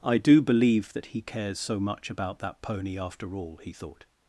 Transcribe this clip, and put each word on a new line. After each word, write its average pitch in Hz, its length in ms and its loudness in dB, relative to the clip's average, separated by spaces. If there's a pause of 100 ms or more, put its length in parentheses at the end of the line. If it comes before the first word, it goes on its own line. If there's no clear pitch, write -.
"I 120 140 2
do 151 240 8
believe 117 520 2
that - 140 -10
he 110 140 -8
cares 104 380 -8
so 107 220 -4
much 101 300 -4
about 95 300 -8
that - 220 -10
pony 95 360 -6
after 92 380 -10
all," 82 260 -10
he 82 100 -12
thought. - 340 -16 (220)